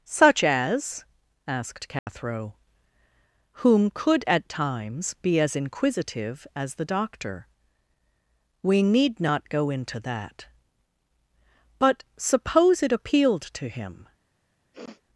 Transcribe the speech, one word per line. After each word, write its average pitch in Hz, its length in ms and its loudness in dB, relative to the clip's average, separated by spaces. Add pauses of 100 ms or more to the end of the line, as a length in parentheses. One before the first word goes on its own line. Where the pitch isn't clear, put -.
"Such - 400 6
as?" 147 640 -2 (420)
asked 131 400 -8
Cathro, 113 680 -10 (960)
whom 208 400 4
could 311 340 0
at 165 240 0
times 131 720 -6
be 170 180 0
as 151 160 0
inquisitive 139 1000 -4
as 139 200 -8
the 165 120 -6
doctor. 190 640 -8 (1120)
"We 196 200 2
need 226 380 2
not 151 300 -2
go 147 200 0
into 131 300 -6
that. 113 480 -10 (1300)
But 269 260 2 (120)
suppose - 680 2
it 269 120 0
appealed 262 480 2 (120)
to 135 140 -8
him?" 98 400 -12 (1080)